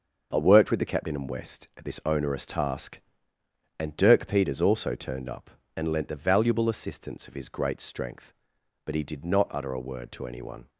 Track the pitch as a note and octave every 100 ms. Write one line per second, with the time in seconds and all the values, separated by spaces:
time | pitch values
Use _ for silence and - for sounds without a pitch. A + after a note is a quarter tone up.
0 | _ _ _ C#2 D#2 G#2 - G#2 E2+ -
1 | E2+ D2 C2 C2 - - - - D2 -
2 | D#2 D#2 D2 C#2 - E2 C#2+ C#2 - -
3 | _ _ _ _ _ _ _ - D#2 -
4 | G2+ A#2+ - G2+ F#2 C#2 F2+ A2 - A#1+
5 | - C2+ B1+ - - - _ - D#2+ D#2+
6 | D2+ D2 F2 G2 A#2 A2+ A2+ A2 G2 -
7 | D2+ - - C#2 C2 - C#2 - - -
8 | B1 - - _ _ _ _ _ - D2+
9 | D2 D2 E2+ G2 - C#2+ C2+ C2 B1+ B1+
10 | A#1+ - B1+ B1 A#1 A1+ -